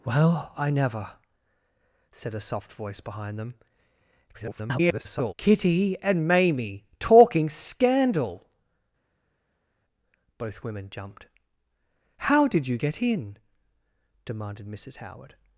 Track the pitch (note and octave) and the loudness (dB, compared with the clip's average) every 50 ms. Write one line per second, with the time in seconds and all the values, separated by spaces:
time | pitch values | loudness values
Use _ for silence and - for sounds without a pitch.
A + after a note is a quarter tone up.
0 | _ A2+ A2+ C#3+ D#3+ E3 E3+ D3+ - - - - C#3+ C#3+ D3 C#3 C#3 B2+ A2+ A2 | _ 0 2 4 4 4 2 0 -4 -10 -6 -4 -2 0 0 0 0 0 -2 -6
1 | F#2+ - - _ _ _ _ _ _ _ _ _ _ _ _ _ _ _ _ _ | -10 -12 -16 _ _ _ _ _ _ _ _ _ _ _ _ _ _ _ _ _
2 | _ _ _ - - A#2+ G#2+ G#2+ - - A#2+ G#2 - - - - A2 G2+ G2 - | _ _ _ -12 -10 -8 -8 -6 -6 -6 -6 -8 -8 -10 -14 -10 -10 -8 -8 -10
3 | - A#2 G2 G#2+ G#2 G#2 G#2 G#2+ A2 A#2+ B2 _ _ _ _ _ _ _ _ _ | -10 -10 -10 -10 -8 -8 -8 -8 -10 -10 -12 _ _ _ _ _ _ _ _ _
4 | _ _ _ _ _ _ _ - G#2+ A2+ - - G#2+ A2+ B2+ C3 E3+ F3 - C#3+ | _ _ _ _ _ _ _ -12 -12 -12 -10 -10 -8 -6 -2 0 0 0 0 -2
5 | - - - - B2+ G#2 F2 - - G3+ G#3+ G3+ - F3+ E3 F3 G3+ G3 F#3+ - | -8 -8 -6 -4 -4 -4 -6 -2 2 2 2 4 4 0 0 2 0 -2 -4 -4
6 | - G3 G3 E3+ D#3 D#3+ F3+ F3+ F#3 F3 D3+ B2+ A#2 G2+ G2 G2+ _ _ _ _ | -2 -2 0 0 0 2 2 4 4 2 0 -2 -4 -8 -10 -14 _ _ _ _
7 | - - A3 A#3 A#3+ A#3 - E3 D#3 D3+ - - - - - _ B3 B3 C4 C#4 | 2 8 10 10 10 10 6 0 0 0 -4 -6 -6 -8 -2 _ 2 2 4 2
8 | C4+ B3+ G#3 D#3+ B2 G2+ F2 F#2+ _ _ _ _ _ _ _ _ _ _ _ _ | 2 2 0 -2 -2 -4 -6 -12 _ _ _ _ _ _ _ _ _ _ _ _
9 | _ _ _ _ _ _ _ _ _ _ _ _ _ _ _ _ _ _ _ _ | _ _ _ _ _ _ _ _ _ _ _ _ _ _ _ _ _ _ _ _
10 | _ _ _ _ _ _ _ _ A#2 A2 G2 - - A#2 G#2+ G2+ G2 G2 - G2+ | _ _ _ _ _ _ _ _ -10 -10 -10 -8 -10 -8 -8 -8 -12 -12 -12 -12
11 | G2 G2 G#2 - - _ _ _ _ _ _ _ _ _ _ _ _ _ _ _ | -12 -14 -16 -20 -20 _ _ _ _ _ _ _ _ _ _ _ _ _ _ _
12 | _ _ _ _ - - C#4+ D4 D4 C#4 - E3+ C3 B2+ B2 A#2 - D3 D3+ - | _ _ _ _ 0 4 4 4 4 4 2 0 0 0 -2 -2 -2 -4 -2 -2
13 | B3 A#3+ A#3 F3+ A2+ G2+ G2+ _ _ _ _ _ _ _ _ _ _ _ _ _ | -2 -2 -2 -2 -4 -10 -14 _ _ _ _ _ _ _ _ _ _ _ _ _
14 | _ _ _ _ _ - A#2 A2 G#2+ G#2 G2+ G#2 G2+ G#2 G#2 G2+ - C3 B2 - | _ _ _ _ _ -10 -8 -8 -8 -10 -10 -12 -12 -12 -10 -10 -12 -12 -14 -16
15 | A#2+ F#2+ - A#2 C3 C3+ - _ _ _ _ | -16 -16 -16 -18 -20 -20 -20 _ _ _ _